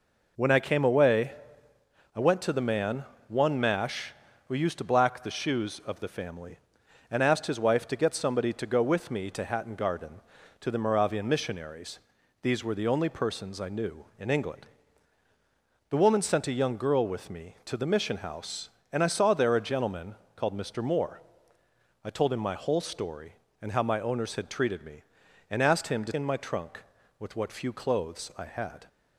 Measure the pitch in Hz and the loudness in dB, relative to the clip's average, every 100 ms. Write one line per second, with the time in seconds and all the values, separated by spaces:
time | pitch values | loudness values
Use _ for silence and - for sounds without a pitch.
0 | _ _ _ - 131 135 - 147 135 131 | _ _ _ -2 4 4 4 2 4 6
1 | 139 113 127 - - - _ _ _ _ | 6 6 0 -8 -20 -20 _ _ _ _
2 | _ 107 139 185 - 131 120 110 101 127 | _ 2 2 2 0 0 0 0 -2 -4
3 | 135 - - 113 151 139 120 101 117 - | -8 -20 -6 2 2 4 2 2 0 -6
4 | - - - _ _ 131 165 - 123 123 | -12 -16 -20 _ _ -2 -2 -2 2 6
5 | 127 - 107 - 160 127 107 - - 98 | 4 2 -8 -4 0 0 0 -4 -8 -8
6 | 95 - 90 85 87 87 _ _ _ - | -8 -6 -8 -10 -14 -16 _ _ _ -20
7 | _ 120 135 156 - 123 110 120 - 165 | _ 2 4 4 0 2 4 4 2 0
8 | 156 - 139 120 120 113 113 123 120 170 | 0 2 0 0 0 -2 0 2 2 0
9 | - 113 95 101 92 117 113 104 101 85 | -2 -6 -6 -6 -4 -4 -6 -2 -2 -2
10 | 80 82 _ - - _ - 113 110 107 | -8 -16 _ -20 -20 _ -4 0 2 4
11 | 104 107 104 147 - 92 78 80 90 - | 4 2 0 -2 -2 -8 -10 -12 -14 -16
12 | _ _ _ _ 127 120 113 101 110 139 | _ _ _ _ -2 0 -2 -2 0 2
13 | 160 - 117 - 95 98 95 104 107 78 | 0 -2 -4 -4 -10 -8 -6 -4 -6 -8
14 | - - 104 147 95 - - _ _ _ | -20 -8 -2 0 -2 -10 -18 _ _ _
15 | _ _ _ _ _ _ _ _ _ 143 | _ _ _ _ _ _ _ _ _ 4
16 | 208 214 - 156 143 123 131 110 135 139 | 6 4 2 0 0 0 0 0 2 2
17 | 110 90 - 87 85 - - 120 143 208 | 2 -4 -8 -12 -12 -18 -10 -6 0 0
18 | - 98 85 76 - - - _ _ 143 | 0 -6 -6 -10 -10 -12 -12 _ _ 0
19 | 170 - 214 180 120 117 107 135 117 92 | 0 4 4 6 4 4 2 -2 0 -4
20 | 90 104 _ - 110 98 98 - 120 170 | -10 -16 _ -4 -2 -2 -6 -4 -2 0
21 | 95 - - _ _ _ _ _ _ _ | -2 -6 -20 _ _ _ _ _ _ _
22 | 107 - 143 123 104 90 - 165 - - | -12 0 2 2 -2 -2 0 0 -2 -8
23 | 92 76 80 - _ _ 107 120 117 110 | -8 -8 -16 -20 _ _ -2 0 2 0
24 | 113 123 110 - 95 - 123 90 76 73 | 0 -2 -2 -4 -6 0 0 0 -10 -18
25 | _ _ _ _ _ 107 139 165 - 120 | _ _ _ _ _ 2 4 4 0 -2
26 | 107 147 143 135 - 104 82 - - _ | -2 -4 -2 -4 -4 -6 -6 -16 -20 _
27 | _ _ 104 113 104 - 127 - - 117 | _ _ -10 -6 -6 -4 -6 -4 0 0
28 | 82 85 - - 78 - 104 76 - _ | -2 -10 -14 -12 -10 -8 -8 -10 -20 _
29 | _ | _